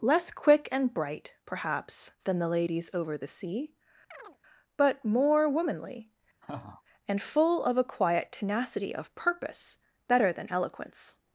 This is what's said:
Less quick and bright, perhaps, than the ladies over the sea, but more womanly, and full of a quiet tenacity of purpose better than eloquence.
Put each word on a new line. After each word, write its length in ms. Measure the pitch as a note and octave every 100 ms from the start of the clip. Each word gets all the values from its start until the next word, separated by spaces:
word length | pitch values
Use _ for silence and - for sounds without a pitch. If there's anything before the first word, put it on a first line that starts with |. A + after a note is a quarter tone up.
Less 280 | A#3 E4 -
quick 360 | - - D4 -
and 200 | C4 B3+
bright, 440 | - C#3+ D3+ - _
perhaps, 640 | - F3+ D#3+ C#3+ - - - _
than 160 | - F3+
the 100 | E3
ladies 400 | E3+ E3+ E3 E3+
over 240 | F3+ D#3 D3+
the 80 | C#3+
sea, 460 | - E3+ G#3 D4+ _ _ _ _ C#5 G4+ _ _ _ _ -
but 260 | C#4+ C4+
more 460 | G#3+ A3+ C#4+ D4+ D4+
womanly, 640 | C#4+ E4+ E3 - - - _ _ _ - C#3+ G#2 F#2+ _ _ -
and 140 | G3+
full 420 | - D4+ E4 E4+
of 140 | B3+ B3
a 80 |
quiet 480 | B3 - F3 E3+ -
tenacity 600 | - G3+ G#3+ B3+ - G#3
of 220 | - -
purpose 600 | - - F4 - - - - _ _ -
better 240 | B3 G3+
than 180 | E3+ F3+
eloquence. 640 | F3+ - - - - - - _